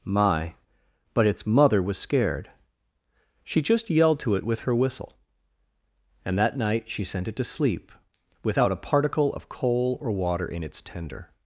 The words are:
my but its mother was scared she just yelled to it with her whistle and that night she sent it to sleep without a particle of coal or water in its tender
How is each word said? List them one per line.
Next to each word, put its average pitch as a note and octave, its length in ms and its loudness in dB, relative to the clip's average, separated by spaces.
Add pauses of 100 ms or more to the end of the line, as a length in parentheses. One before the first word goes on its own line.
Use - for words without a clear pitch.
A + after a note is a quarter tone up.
my F#2+ 520 0 (580)
but A2+ 140 4
its - 180 0
mother A#2 360 4
was F#2+ 160 -2
scared F#2+ 520 -2 (920)
she - 180 0
just A3+ 300 0
yelled D#3+ 300 4
to G#2+ 140 2
it - 80 -2
with A2+ 180 -2
her B2+ 120 0
whistle B2+ 400 -2 (1120)
and F#2 140 0
that A2 180 0
night A2+ 320 -2
she - 140 -6
sent F#2 240 -4
it - 80 -8
to B2+ 80 -4
sleep A#2+ 480 -4 (520)
without A2 280 2
a F#2+ 120 -4
particle C#3+ 520 0
of - 140 -12
coal B2 520 -2
or B2+ 80 -4
water F2+ 380 0
in E2 160 -6
its D2+ 180 -10
tender - 500 -10 (140)